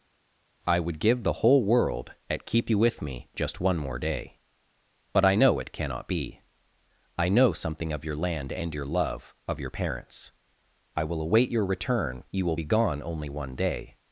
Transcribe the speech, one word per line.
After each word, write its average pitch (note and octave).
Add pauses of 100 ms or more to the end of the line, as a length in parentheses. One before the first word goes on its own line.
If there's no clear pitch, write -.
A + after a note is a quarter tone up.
(640)
I F2
would D#2+
give A#2+
the E2+
whole B2+
world F2+ (180)
at D#2
keep -
you G#2+
with A2+
me C2+
just D#2
one F2+
more C2+
day. C#2+ (760)
But -
I F#2+
know G#2+
it C2
cannot C2+
be. C2+ (760)
I F2
know G#2+
something D#2+
of D2
your D2+
land D#2
and D#2+
your C#2+
love D2 (140)
of E2+
your C2
parents. - (640)
I D#2+
will D#2+
await G2+
your A2
return: F2+
you F#2+
will E2
be D#2+
gone D#2+
only D2+
one C#2
day. C2 (140)